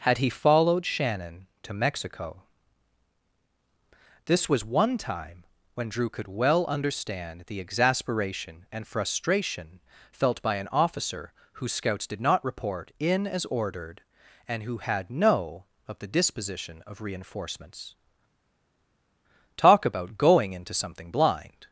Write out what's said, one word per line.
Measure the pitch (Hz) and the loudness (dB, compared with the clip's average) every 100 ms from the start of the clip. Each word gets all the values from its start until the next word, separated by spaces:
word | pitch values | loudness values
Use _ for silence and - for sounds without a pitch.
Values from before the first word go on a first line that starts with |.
Had | 127 120 | 4 4
he | 131 | 2
followed | - 151 156 165 175 | 4 6 6 6 2
Shannon | 175 - 131 101 85 85 95 _ | -2 -2 -2 -2 -8 -14 -20 _
to | - | -10
Mexico? | 101 127 - - - 85 - _ _ _ _ _ _ _ _ _ _ _ _ _ _ _ _ _ _ | -2 0 -2 -10 -8 -10 -10 _ _ _ _ _ _ _ _ _ _ _ _ _ _ _ _ _ _
This | - 175 - | 0 2 4
was | 131 110 | 0 2
one | 131 226 254 | 2 2 0
time | - 87 78 87 - _ _ | -4 -8 -10 -18 -20 _ _
when | - 113 | -8 -6
Drew | 110 120 | -2 -2
could | - 101 | -4 -8
well | 98 127 170 | 0 2 2
understand | 180 147 143 - - 92 85 82 | 0 -2 -2 -4 -6 -8 -8 -12
the | 90 101 | -10 -10
exasperation | 90 101 123 131 - 110 98 95 - 82 90 | -6 2 4 2 -2 -2 -2 -6 -12 -16 -12
and | 110 107 | -12 -6
frustration | 113 98 - - 196 - - 82 90 _ - - | -4 -2 -2 0 0 -2 -8 -12 -20 _ -20 -20
felt | - 135 120 | 0 0 2
by | 117 | -2
an | 101 98 | -2 0
officer | 143 170 - - 90 76 _ _ | 0 0 0 -6 -8 -12 _ _
whose | - 123 | -8 -6
scouts | - 120 104 - | -2 -2 -2 -6
did | 101 | -2
not | 127 180 | 2 2
report | 131 - 104 90 - _ | 0 -4 -6 -6 -10 _
in | 160 190 202 | 0 0 0
as | 180 - | -4 -2
ordered | 123 104 90 82 85 _ _ - - - | -2 -2 -4 -12 -14 _ _ -20 -20 -8
and | 117 | -6
who | 107 117 | -4 -6
had | - 101 92 | -2 -2 -2
no | 131 214 135 82 85 - _ - | 2 4 4 -2 -10 -18 _ -14
of | 110 | -10
the | 101 | -2
disposition | 123 - - 101 90 - 80 - | 0 0 -2 -8 -8 -10 -14 -16
of | 104 | -10
reinforcements. | 107 92 92 107 85 - - - - _ _ _ _ _ _ _ _ _ _ _ _ _ _ _ _ - | -8 -8 -8 -8 -8 -10 -14 -16 -16 _ _ _ _ _ _ _ _ _ _ _ _ _ _ _ _ 6
Talk | 165 202 147 | 8 8 6
about | 95 90 113 | -2 -8 2
going | 147 175 101 | 6 6 4
into | 90 87 | -6 -8
something | - 90 - 85 | -6 -8 -10 -6
blind! | 113 151 80 76 _ - | 2 2 2 -8 _ -20